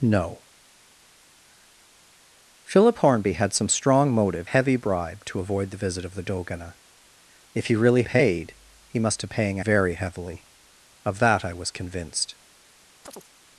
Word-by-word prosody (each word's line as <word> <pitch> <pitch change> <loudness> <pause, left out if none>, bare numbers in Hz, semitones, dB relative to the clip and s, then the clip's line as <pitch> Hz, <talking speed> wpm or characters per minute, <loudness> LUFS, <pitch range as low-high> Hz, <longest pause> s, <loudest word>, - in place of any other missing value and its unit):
No. 105 -9 0 2.2
Philip 225 +5 +5
Hornby 110 - +3
had 100 0 -1
some 105 -3 +1
strong 135 +1 +4
motive 95 -6 0
heavy 130 0 +3
bribe 95 -4 -4
to - - -6
avoid 100 +1 -4
the 100 - -12
visit 95 -2 -5
of 95 +1 -12
the 95 - -9
dogana. 90 -2 -8 0.8
If - - -4
he 120 - +3
really 120 +2 +5
paid, 90 -8 +1 0.3
he 120 - -4
must 110 -1 0
have - - -10
paying 105 -4 -2
very 95 -3 +2
heavily; 90 0 -9 0.6
of 100 -1 -4
that 110 -5 +4
I 85 -2 -7
was 90 0 -5
convinced. 90 -3 -5
100 Hz, 135 wpm, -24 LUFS, 90-115 Hz, 2.2 s, Philip